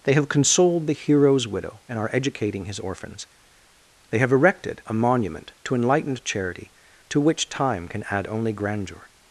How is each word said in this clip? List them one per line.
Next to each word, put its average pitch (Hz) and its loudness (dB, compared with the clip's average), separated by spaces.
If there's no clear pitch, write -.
They 139 2
have 143 2
consoled 170 4
the 151 -2
hero's 139 4
widow 92 -8
and 117 -6
are 107 -2
educating 107 -2
his 98 -10
orphans. - -10
They - -2
have 123 4
erected 131 2
a 107 -4
monument 113 0
to 135 -2
enlightened 131 0
charity 95 -6
to - 0
which 156 0
time 101 -2
can - -8
add 98 -2
only 110 -2
grandeur. 101 -6